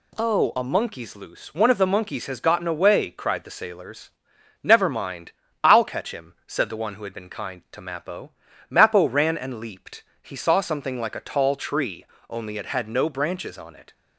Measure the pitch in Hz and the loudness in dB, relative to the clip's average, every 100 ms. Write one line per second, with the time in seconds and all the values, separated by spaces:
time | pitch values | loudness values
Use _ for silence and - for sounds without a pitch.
0 | _ - 233 208 131 - 123 175 240 - | _ -2 2 4 2 0 0 0 0 -6
1 | 113 101 90 87 - 156 233 196 185 202 | -12 -12 -14 -14 -12 2 4 6 4 2
2 | 208 131 - 127 165 170 170 151 196 196 | 0 -6 -6 -2 0 2 0 4 4 4
3 | 92 - 113 92 98 - 92 87 92 110 | 2 -4 -2 -2 -4 -10 -8 -8 -12 -14
4 | - _ _ _ _ _ 151 214 180 120 | -18 _ _ _ _ _ 4 4 4 0
5 | 95 87 85 _ _ _ 160 220 - 110 | -4 -6 -14 _ _ _ 6 8 6 -4
6 | - 90 82 _ _ - 107 110 110 101 | -6 -12 -14 _ _ -4 -2 -2 -6 -6
7 | 104 98 92 - 101 92 _ - 92 87 | -10 -12 -12 -8 -8 -10 _ -14 -10 -10
8 | - 90 143 _ _ - - 147 220 208 | -8 -10 -10 _ _ -20 -2 4 6 6
9 | 147 131 160 160 135 117 113 92 - - | 4 2 0 -2 -6 -8 -8 -12 -16 -18
10 | _ _ - 135 - 180 185 151 135 127 | _ _ -14 -4 2 2 2 -4 -4 -4
11 | 110 113 - 143 135 139 - 147 123 85 | -4 -6 -4 2 2 0 -2 -2 -2 -6
12 | - _ _ 117 110 104 98 131 110 120 | -18 _ _ -6 -4 -6 -4 -4 -2 0
13 | 156 135 151 185 101 90 82 71 - _ | 0 0 -2 -2 -8 -10 -14 -16 -20 _
14 | _ | _